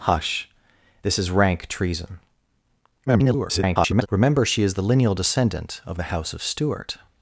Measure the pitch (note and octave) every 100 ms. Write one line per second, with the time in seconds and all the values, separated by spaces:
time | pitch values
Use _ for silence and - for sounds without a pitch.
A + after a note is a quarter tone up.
0 | - F2 - - - _ _ _ _ _
1 | G2+ G2+ F2+ F#2 G2 F2 - - F#2 E2+
2 | F2 F#2 _ _ _ _ _ _ _ _
3 | - A2+ C3+ C3 F#2 - F#2+ F2+ E2+ G2+
4 | - G2 B2+ C#3+ A2+ - G2+ F#2 G2 C3
5 | A#2 F#2 F#2 - A#2+ E2+ D#2 - - F2
6 | E2+ E2+ - - - - D3+ G#2+ - -
7 | _ _